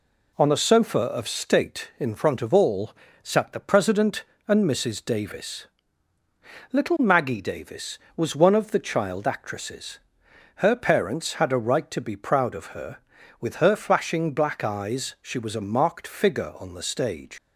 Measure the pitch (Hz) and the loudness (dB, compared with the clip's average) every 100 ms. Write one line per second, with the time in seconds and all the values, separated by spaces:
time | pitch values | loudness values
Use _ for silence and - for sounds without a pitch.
0 | _ _ _ - 147 143 - 226 220 131 | _ _ _ 2 2 4 6 4 4 -2
1 | 120 120 107 - - 175 - - - _ | -2 -4 -6 -8 2 2 2 -8 -16 _
2 | 131 104 160 123 113 180 160 98 107 _ | -6 0 0 0 2 4 4 0 -6 _
3 | - _ - - - - - 202 196 208 | -20 _ 0 0 0 -10 4 4 4 2
4 | 214 - - _ - 208 185 120 123 104 | 2 0 -14 _ 0 2 4 0 -4 -6
5 | - 110 104 - - - - _ _ _ | -4 -4 -4 -10 -12 -14 -16 _ _ _
6 | _ _ _ _ - - - 262 285 330 | _ _ _ _ -20 -20 -2 -2 0 2
7 | 233 175 135 110 92 85 78 - - - | 4 4 2 -4 -4 -8 -12 -14 -12 -14
8 | _ - 165 143 180 214 214 202 - 127 | _ -4 -4 4 6 6 0 -4 0 -2
9 | 98 92 117 - - - - 73 - - | -2 -4 -4 -4 -10 -12 -12 -14 -16 -18
10 | _ _ _ - _ - 190 240 - 147 | _ _ _ -20 _ 0 0 2 2 2
11 | 90 147 - - 156 127 110 143 156 - | 2 -4 -6 -2 0 0 2 0 0 -8
12 | 120 101 - 139 120 90 - - - - | -8 -10 0 0 0 -6 -12 -12 -12 -14
13 | _ _ - _ 117 - 170 214 - 185 | _ _ -20 _ -8 2 2 2 0 0
14 | - 165 165 135 151 - 113 104 101 131 | 0 -2 -2 0 -2 -2 -4 -4 -4 -6
15 | 131 - - 123 110 107 101 117 165 - | -6 -12 -8 -6 -6 -6 -2 0 0 -2
16 | - - 202 120 80 - 95 87 - - | -16 0 0 0 -6 -10 -14 -10 -8 -4
17 | 123 80 67 - _ | -4 -4 -12 -20 _